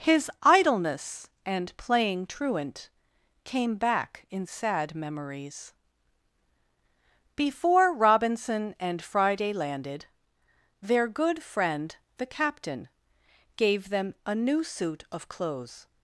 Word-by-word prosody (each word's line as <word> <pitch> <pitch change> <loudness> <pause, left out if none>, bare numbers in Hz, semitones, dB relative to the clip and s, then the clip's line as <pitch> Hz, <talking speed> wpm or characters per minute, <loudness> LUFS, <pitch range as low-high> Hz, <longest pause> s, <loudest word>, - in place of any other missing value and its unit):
His 320 -2 +4
idleness 255 - +4 0.2
and 185 -1 -4
playing 210 -7 +1
truant 180 - -5 0.5
came 240 -3 -1
back 235 +2 -1
in 190 -1 -6
sad 165 -7 -3
memories. 145 -2 -9 1.6
Before 345 +6 +4
Robinson 220 - +3
and 175 -1 -4
Friday 200 +4 +1
landed, 145 -4 -6 0.7
their 235 +3 +3
good 320 +7 -1
friend 160 - -2 0.2
the 250 - -4
captain 295 +3 -4 0.7
gave 205 -4 +2
them 195 -2 -2
a 205 - -1
new 270 +9 +1
suit 165 - -6
of 170 -2 -10
clothes. 135 -9 -8
205 Hz, 100 wpm, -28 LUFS, 165-245 Hz, 1.6 s, His